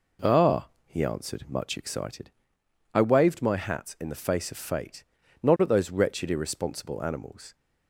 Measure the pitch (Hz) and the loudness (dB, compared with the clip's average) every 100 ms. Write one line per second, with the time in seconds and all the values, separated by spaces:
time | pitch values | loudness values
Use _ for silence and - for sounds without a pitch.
0 | _ _ 107 139 170 71 - _ _ 82 | _ _ 4 6 6 2 -4 _ _ -2
1 | 69 52 - - - 65 - - - - | -2 -2 -10 -12 -6 -8 -6 -10 -8 -8
2 | 50 - - _ _ _ _ _ _ 107 | -8 -12 -18 _ _ _ _ _ _ 2
3 | 110 131 170 165 117 95 - 85 - - | 6 6 4 2 -2 -2 -4 -8 -8 -12
4 | 82 73 - 90 - - - 78 - - | -10 -6 -2 -2 -4 -12 -6 -6 -6 -16
5 | _ _ _ _ 131 165 - 107 90 92 | _ _ _ _ 2 4 4 2 2 0
6 | 98 - 85 80 78 - 87 - - 60 | 0 0 -4 -4 -4 -6 -6 -6 -10 -6
7 | 80 73 - - - _ _ _ | -6 -6 -10 -18 -20 _ _ _